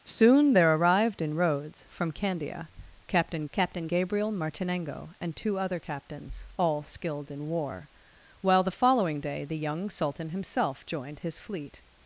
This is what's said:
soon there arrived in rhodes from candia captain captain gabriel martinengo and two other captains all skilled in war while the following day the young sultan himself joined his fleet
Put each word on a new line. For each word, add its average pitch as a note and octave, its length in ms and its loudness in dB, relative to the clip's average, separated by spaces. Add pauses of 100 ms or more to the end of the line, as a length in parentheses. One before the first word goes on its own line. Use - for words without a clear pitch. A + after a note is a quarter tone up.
soon C4+ 500 6
there E3+ 200 8
arrived F#3 480 2
in D3+ 140 -2
rhodes D#3 520 -2
from E3 240 -4
candia E3+ 580 -4 (360)
captain E3 440 0
captain F3 380 -2
gabriel F#3 460 0
martinengo E3 880 -4
and E3+ 160 -6
two G3+ 240 -2
other F#3 180 -2
captains - 720 -10 (100)
all D#3 240 2
skilled D3 480 -6
in D3 160 -6
war D3 440 -4 (500)
while F#3 240 4
the F3+ 80 0
following G#3 480 2
day D3 260 -4
the D#3 120 -4
young D#3 300 -4
sultan D#3+ 420 -4
himself F#3 540 -2
joined C#3+ 360 -8
his E3 180 -6
fleet D3+ 460 -10 (220)